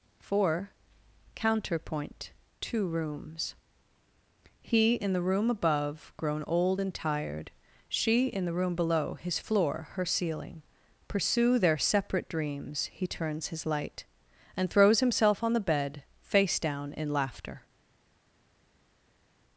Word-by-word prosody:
Four, 195 -1 0 0.6
COUNTERPOINT: 170 -9 -2 0.3
TWO 220 -5 -2
ROOMS 160 -1 -4 1.1
He, 230 0 +4
in 200 -4 -1
the 180 - +1
room 195 +6 +2
above, 150 -7 -1
grown 150 -1 -2
old 180 +3 +2
and 195 -2 -2
tired, 150 - -3 0.4
She, 240 +3 +3
in 195 -5 -3
the 170 - -2
room 180 0 -1
below 165 -3 +1
his 175 -2 -3
floor 165 -7 0
her 185 -1 -2
ceiling 165 -2 -2 0.5
Pursue 235 +5 +3
their 165 -9 +4
separate 195 +2 +1
dreams. 150 -2 -3
He 185 - -3
turns 155 -2 -4
his 165 -1 -6
light, 150 -2 -3 0.5
And 185 0 0
throws 200 +3 +7
himself 225 -4 +4
on 230 0 +2
the 235 - +2
bed, 145 -5 -1 0.2
face 195 -2 +3
down, 145 -2 -3
in 150 -1 -4
laughter. 135 -4 -4
175 Hz, 125 wpm, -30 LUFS, 155-200 Hz, 1.1 s, throws